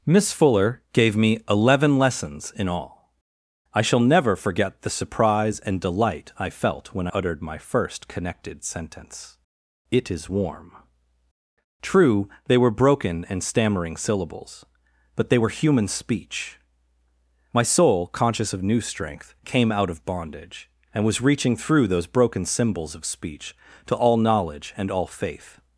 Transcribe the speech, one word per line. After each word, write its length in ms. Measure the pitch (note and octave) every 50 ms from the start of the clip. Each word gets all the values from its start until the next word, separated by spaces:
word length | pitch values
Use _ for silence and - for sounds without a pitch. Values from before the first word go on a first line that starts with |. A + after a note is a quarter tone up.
| _
Miss 260 | - D#3+ G#3 - -
Fuller 500 | - - E3 C#3+ A#2 G2 F#2+ A2+ B2+ - _ _ -
gave 220 | B2 A#2 A2+ G2+
me 280 | A2 A2 A2 A2 A2 _
eleven 520 | - G#2 G#2 G#2+ B2 C#3 C3+ D3+ D3 C#3 C3
lessons 520 | C3+ C3 - - - D#2 D2 D2 - - -
in 120 | - G2+
all. 460 | F2+ F2 F2 C2+ - - _ _ _ _ _ _ _ _ _ _ _ _ _ _ _
I 120 | - G#2+ A2
shall 160 | - C#3+ A#2+
never 360 | A#2+ B2 D#3 F#3 C#3+ A2+ F#2+
forget 460 | - - G#2+ F2 F#2+ G2+ F#2+ - _
the 80 | - -
surprise 720 | - - G2 - - - A2+ A2 G#2 G#2+ G#2+ G#2+ G2+ -
and 200 | - G#2+ G2 F2+
delight 540 | F2 F#2 F2 G2 A2+ G#2+ E2 D2 _ - _ -
I 100 | F#2+ F2
felt 460 | - - - A2 D#2 C2+ _ - -
when 120 | G2 F2 F2+
uttered 320 | - G2 F2+ F2+ E2 D2
my 180 | D#2 D#2 D#2 -
first 480 | - - - B2 G2 - - - -
connected 560 | - - - F2 F2+ E2+ _ - E2 D#2 D2+
sentence, 760 | - - - E2+ E2 D#2+ - - C#2+ _ - - - - _ _ _ _ _ _ _ _ _ _ _ _
"It 180 | - B2 A#2+ -
is 200 | F#2+ D#2+ - -
warm." 480 | F#2 G2+ G2 E2 D2 E2 E2+ F2 - - _ _ _ _ _ _ _ _ _ _ _ _ _ _ _ _ _ _ _ _
True, 480 | - - - F#3+ F3+ C3 G#2+ G2+ G2 - - _ _
they 120 | - B2
were 220 | B2 B2 B2 G#2+ A2
broken 460 | B2+ C#3 C#3+ - - F#2+ E2+ E2 F2
and 180 | - G2 F#2
stammering 540 | - - - A#2+ A2 G#2+ G#2 F2+ E2+ E2 D#2+
syllables; 680 | - - - G#2+ G2 F2 D2+ - G2 - - - - - _ _ _ _ _ _ _ _ _ _
but 120 | - A2+ -
they 100 | B2+
were 120 | A#2+ A2+ G#2+
human 380 | - - - D#3 D3 A#2+ G#2
speech. 720 | F#2+ - - - - A#2+ F2+ - _ - - - - - _ _ _ _ _ _ _ _ _ _ _ _ _ _ _ _ _ _ _
My 120 | - A#2+ A#2
soul, 420 | - - - F3+ C#3+ G#2 F2 F2
conscious 480 | - - - B2 A#2 A2+ - A2 - -
of 80 | F#2+
new 200 | F#2 G2 A#2 A#2+
strength, 520 | - - - - - D2+ D2 D#2 - - _ _ _
came 280 | - - B2+ A#2+ A2+
out 180 | G#2+ G2+ G2+ F2+
of 160 | E2+ - _
bondage, 640 | - F#2 F2+ E2 D#2+ D2 D2 D#2+ F2+ - - - _ _ _ _ _ _
and 100 | G#2+ G#2
was 200 | A2 G2+ - A#2
reaching 340 | C#3+ C#3+ C3 - C3 A#2
through 300 | A2 - - D#3 D3+ B2
those 180 | F#2+ F#2 F2 F2
broken 400 | - - B2+ B2 A#2 - G2+ F2+
symbols 480 | - - - A#2+ A2+ F#2+ E2+ D#2+ D2+ -
of 140 | E2 -
speech 500 | - - _ - E2 D2 - - - - _ _ - - - _
to 80 | - A#2+
all 220 | A#2 A#2+ A#2+ A#2
knowledge 580 | A2+ A2 A2+ A2 G#2+ F2+ D#2+ D2 D2 - - -
and 140 | - G2 F#2+
all 160 | F#2+ F#2 E2+
faith. 540 | - - - G#2+ F2 - - - - - _ _ _ _